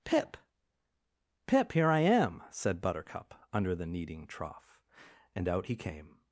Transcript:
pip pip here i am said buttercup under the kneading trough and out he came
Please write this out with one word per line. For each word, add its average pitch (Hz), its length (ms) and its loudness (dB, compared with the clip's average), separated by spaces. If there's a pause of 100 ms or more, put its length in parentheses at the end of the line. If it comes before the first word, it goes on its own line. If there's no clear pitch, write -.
pip - 340 0 (1080)
pip 254 280 2
here 160 180 4
i 156 100 6
am 165 500 2
said 92 320 -2
buttercup - 720 -6
under 95 240 0
the 85 100 -8
kneading 82 420 -8
trough - 540 -12 (540)
and 90 120 -2
out 90 200 -2
he 120 100 -4
came 78 440 -12 (120)